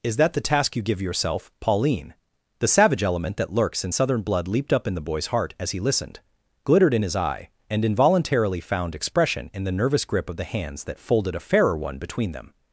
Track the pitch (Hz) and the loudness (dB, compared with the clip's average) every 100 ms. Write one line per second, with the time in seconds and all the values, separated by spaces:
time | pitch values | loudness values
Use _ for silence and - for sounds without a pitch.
0 | 120 113 160 143 - 147 135 123 104 95 | -2 2 2 2 0 0 0 -2 -2 -2
1 | 92 85 85 82 - _ - 104 143 104 | -2 -2 -2 -4 -8 _ 0 2 2 -2
2 | - - _ _ _ _ 120 - 208 117 | -6 -20 _ _ _ _ 2 4 4 4
3 | 95 87 82 101 95 101 101 - 90 - | 0 0 -4 -4 -2 0 0 -2 -6 -2
4 | 131 123 101 92 87 117 139 131 - 90 | 0 0 0 -2 0 -4 0 0 0 -4
5 | 76 78 - 120 87 - 92 92 113 139 | -4 -4 -2 -2 -2 -6 -8 -2 -2 -2
6 | - - _ _ _ _ - 170 175 117 | -6 -16 _ _ _ _ 2 6 6 4
7 | 101 98 82 57 - _ _ 107 110 101 | 0 0 -2 -4 -12 _ _ 0 0 4
8 | 143 185 - 127 107 90 - 95 87 76 | 6 4 2 2 2 -2 -2 -2 -2 -4
9 | - 175 165 - - 98 95 92 127 143 | -2 0 0 -2 -8 -6 -2 0 2 0
10 | - 98 85 85 85 113 76 71 - 73 | 0 -2 -2 -8 -6 -6 -6 -8 -10 -12
11 | - 113 95 82 - 208 147 80 73 67 | 0 2 2 -6 0 2 4 0 -4 -6
12 | 85 - 104 71 53 _ _ | -8 -4 -4 -6 -14 _ _